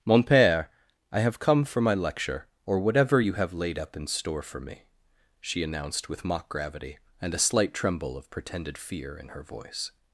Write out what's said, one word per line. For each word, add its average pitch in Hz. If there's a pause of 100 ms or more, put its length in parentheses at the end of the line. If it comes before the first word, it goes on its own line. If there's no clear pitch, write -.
"Mon 113
père, 95 (440)
I 104
have 113
come 147
for 135
my 113
lecture, 82 (180)
or 95
whatever 127
you 101
have 95
laid 85
up 78
in 76
store 78
for -
me," - (560)
she -
announced 76
with -
mock 85
gravity 76 (220)
and 87
a 82
slight 107
tremble 80
of 69
pretended 78
fear 73
in 73
her -
voice. - (220)